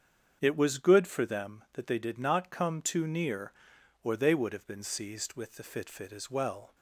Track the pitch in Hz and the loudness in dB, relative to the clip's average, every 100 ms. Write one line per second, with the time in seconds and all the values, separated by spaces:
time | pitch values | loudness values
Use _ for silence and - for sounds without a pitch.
0 | _ _ _ _ 139 156 147 135 175 196 | _ _ _ _ 2 4 2 4 8 8
1 | 185 - 117 104 101 107 _ - 120 117 | 8 -4 -2 -2 -6 -12 _ -12 -4 -2
2 | 113 113 131 175 180 - 175 160 - 175 | -2 -4 0 0 -2 -2 -2 -2 -2 -2
3 | 160 165 160 98 101 _ - - _ _ | -2 -2 -2 -2 -6 _ -20 -20 _ _
4 | 117 110 139 160 107 98 - 101 101 - | -4 2 4 4 2 -4 -10 -12 -8 -8
5 | 104 107 - - 110 - - 120 95 - | -8 -8 -10 -8 -12 -12 -10 -8 -10 -12
6 | 95 104 - 131 127 98 104 _ | -12 -12 -6 -2 -2 -4 -14 _